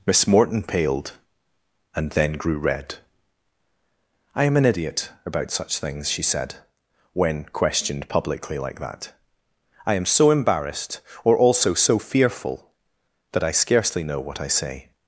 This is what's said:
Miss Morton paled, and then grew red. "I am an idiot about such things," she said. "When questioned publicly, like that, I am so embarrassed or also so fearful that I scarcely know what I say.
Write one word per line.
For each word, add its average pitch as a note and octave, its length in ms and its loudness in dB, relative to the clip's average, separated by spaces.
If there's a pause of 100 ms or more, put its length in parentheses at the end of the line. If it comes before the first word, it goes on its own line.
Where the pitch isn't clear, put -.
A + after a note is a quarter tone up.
Miss - 180 2
Morton G#2 380 4
paled, C#2+ 500 -2 (800)
and D#2 160 -4
then D2+ 220 0
grew D#2 240 -2
red. C#2 380 -4 (1400)
"I C#3+ 120 2
am C#3+ 120 2
an C#3 80 4
idiot E2+ 460 0 (140)
about D2+ 260 -4
such - 260 -6
things," D2 320 -6
she - 140 -4
said. C2+ 320 -4 (580)
"When D#2+ 320 0
questioned - 640 -2
publicly, D2+ 480 -4
like C2 220 -8
that, - 340 -12 (720)
I G#2+ 100 2
am F2+ 100 -2
so D3+ 260 6
embarrassed F#2 680 0 (220)
or A2+ 140 6
also B2 360 4
so A2 260 2
fearful - 760 -2 (600)
that F2 100 0
I E2 80 0
scarcely G#2 520 0
know D2 180 -4
what C#2+ 200 -10
I E2 60 -6
say. C2 420 -4 (180)